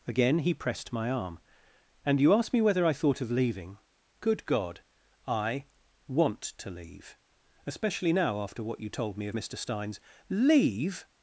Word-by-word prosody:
Again 130 +6 +3
he 175 +2 +2
pressed 125 -6 -5
my 115 0 -2
arm. 95 -10 -4 0.7
"And 140 -1 +3
you 145 +7 +8
asked 225 +3 +2
me 240 - +5
whether 200 -5 +4
I 160 - +4
thought 140 -1 +1
of 125 - -3
leaving. 110 -7 -1 0.4
Good 220 0 0
God! 90 -7 -1 0.5
I! 115 +6 -2 0.4
want - - +1
to 100 - -8
leave! 85 -2 -15 0.5
Especially 185 -5 -1
now 165 - +1
after 100 +3 -7
what 115 +2 -6
you 110 - -7
told 105 -2 -4
me 105 0 -6
of 110 +2 -4
Mister 115 -1 -5
Stein's... 105 -1 -5 0.3
Leave! 195 - +3
125 Hz, 165 wpm, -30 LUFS, 105-170 Hz, 0.7 s, you